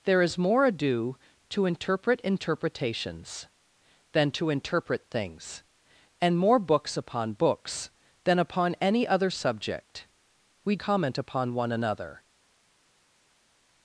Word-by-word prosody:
There 185 Hz, -2 st, +5 dB
is 170 Hz, 0 st, 0 dB
more 215 Hz, +10 st, +5 dB
ado 135 Hz, -, 0 dB, 0.3 s
to 200 Hz, -3 st, +1 dB
interpret 190 Hz, +7 st, 0 dB
interpretations 155 Hz, -, -3 dB, 0.7 s
than 150 Hz, -3 st, +4 dB
to 165 Hz, +4 st, -1 dB
interpret 155 Hz, +4 st, -2 dB
things, 95 Hz, -10 st, -7 dB, 0.6 s
and 175 Hz, 0 st, +3 dB
more 215 Hz, +7 st, +7 dB
books 160 Hz, -, +1 dB
upon 115 Hz, -6 st, -4 dB
books -, -, -1 dB, 0.3 s
than 180 Hz, 0 st, +4 dB
upon 175 Hz, 0 st, +1 dB
any 220 Hz, +5 st, +3 dB
other 190 Hz, 0 st, +3 dB
subject; 125 Hz, -, -4 dB, 0.6 s
we 205 Hz, +1 st, +2 dB
comment 195 Hz, -13 st, 0 dB
upon 130 Hz, -2 st, -3 dB
one 120 Hz, -1 st, -1 dB
another. 115 Hz, -3 st, -4 dB
165 Hz, 115 wpm, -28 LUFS, 125-190 Hz, 0.7 s, more